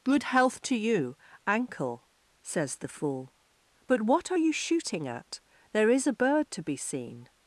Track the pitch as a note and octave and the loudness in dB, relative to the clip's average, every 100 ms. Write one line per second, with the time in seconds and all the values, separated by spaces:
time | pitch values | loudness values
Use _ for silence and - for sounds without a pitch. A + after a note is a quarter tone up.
0 | - C#4 - B3+ B3+ - - A#3+ A3 G#3+ | 4 2 4 4 4 0 -4 0 2 0
1 | B2 - - - - G#3+ B3 - C3 A#2+ | 0 -8 -20 -8 -2 0 -2 -4 -6 -6
2 | _ _ _ _ - F3+ C#3 - C3+ - | _ _ _ _ -6 -4 -2 -6 -12 -6
3 | D3+ C3 C3 _ _ _ _ _ - B3 | -4 -4 -10 _ _ _ _ _ 0 2
4 | A3 D#4 - F#4 D#4+ D4+ - E4 - F3 | 4 2 2 0 2 0 0 -2 -2 -6
5 | C#3 A#2 - - _ _ _ G#3+ G#3+ C4 | -6 -10 -12 -18 _ _ _ 2 4 4
6 | C#4+ A3+ B3+ D4+ D4 - D#3+ C#3+ - C#3 | 2 2 2 2 0 -6 -6 -6 -6 -8
7 | A#2+ A#2+ B2 _ | -8 -14 -18 _